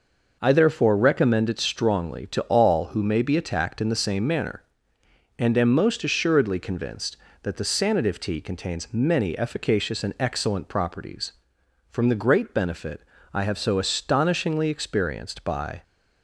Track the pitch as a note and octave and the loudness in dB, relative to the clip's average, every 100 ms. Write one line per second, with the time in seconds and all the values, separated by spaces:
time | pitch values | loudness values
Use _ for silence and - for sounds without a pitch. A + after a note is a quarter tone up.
0 | _ _ _ _ B2 C#3+ D#3+ - A2+ G#2 | _ _ _ _ 2 6 4 4 4 6
1 | B2 - C3+ A2+ A2 A2 - - A2+ G2 | 4 4 2 4 2 -2 -4 0 0 0
2 | E2 B1 C2+ - - A#2 A2 E2 E2+ A2 | -2 -8 -6 -6 2 6 6 4 0 -2
3 | G#2 A2 B2+ D3+ - F2+ E2 - A2 A2+ | 0 0 2 -2 -2 -4 -4 -2 -2 -2
4 | - G2 A#2 E3 F2 - _ _ _ _ | -2 -2 0 -2 -4 -10 _ _ _ _
5 | _ _ _ - A#2 A#2 A#2+ C3+ A3 - | _ _ _ -2 2 4 4 4 2 0
6 | D3 - E3 D#3 A2 F#2 - F2+ C2 A1 | -4 -2 2 2 2 -2 -4 -6 -6 -8
7 | - - - _ G#2 - G2+ - G3+ G3+ | -10 -12 -20 _ -8 -4 -4 0 0 2
8 | A2 F2 - D#2 - F2+ F#2 E2+ - A2+ | 0 -2 -6 -6 -6 -8 -6 -6 -4 0
9 | C#3+ E3 G2 D#2 A#2+ - - G#2+ - A2 | 2 2 0 -2 -4 -4 0 0 0 -4
10 | G2+ - B2+ - A2+ G2 - G2+ F2 - | -6 -4 -4 -2 -2 -2 -2 -2 -2 -6
11 | G1+ - - _ _ _ _ _ _ - | -14 -12 -12 _ _ _ _ _ _ 0
12 | A#2+ A2 A2 F3+ - - F2+ D#2+ D#2 D2 | 2 2 4 2 2 -2 -2 -4 -10 -12
13 | _ _ - G2+ G2+ G#2 - F#2+ F#2 - | _ _ -8 -4 -2 -2 0 0 0 -4
14 | - C3+ D#3+ E3+ E3 D#3 D#3 D3+ - G#2+ | 0 0 2 0 -2 -2 -2 -4 -4 -2
15 | E2+ A#1+ - - - C#2+ D2 D#2+ _ _ | -2 -4 -12 -8 -6 -6 -6 -10 _ _
16 | _ _ | _ _